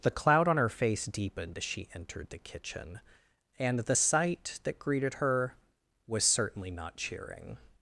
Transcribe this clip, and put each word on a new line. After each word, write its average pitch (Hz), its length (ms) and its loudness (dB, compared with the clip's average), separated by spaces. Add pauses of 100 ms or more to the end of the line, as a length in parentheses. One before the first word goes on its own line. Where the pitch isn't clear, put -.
The 123 100 4
cloud 156 360 6
on 165 100 6
her 120 120 4
face 110 360 2
deepened 90 540 -4
as 85 60 -6
she - 320 -6
entered - 360 -10
the 85 80 -12
kitchen, - 640 -12 (580)
and 123 220 0
the 120 160 2
sight - 680 0
that - 160 -4
greeted 135 360 0
her 127 400 0 (500)
was 110 180 0
certainly 98 460 0
not 85 260 -10
cheering. - 640 -10 (240)